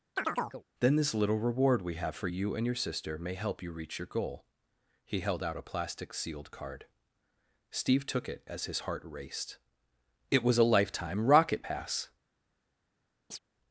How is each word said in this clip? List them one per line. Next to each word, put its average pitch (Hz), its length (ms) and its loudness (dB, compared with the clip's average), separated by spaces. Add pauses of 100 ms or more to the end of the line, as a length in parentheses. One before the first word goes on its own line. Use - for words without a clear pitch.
(800)
"Then 135 160 4
this 147 180 2
little 107 260 2
reward 120 420 2
we 87 140 -4
have 80 200 -4
for 95 120 -4
you 92 300 0
and 113 120 -2
your 120 80 -2
sister 92 420 -6
may 90 180 -4
help 95 280 -4
you 87 80 -6
reach 80 280 -8
your 90 80 -6
goal." 85 380 -4 (600)
He 98 160 -4
held 90 220 -2
out 82 140 -4
a 85 60 -8
plastic - 500 -6
sealed 76 380 -8
card. 69 360 -10 (840)
Steve 135 360 2
took - 220 -4
it - 180 -8
as - 180 -6
his - 160 -6
heart 85 240 -4
raced. 73 540 -10 (760)
It 131 120 6
was 120 140 6
a 120 60 8
lifetime 101 600 4
rocket 147 380 6
pass! - 500 -6 (1600)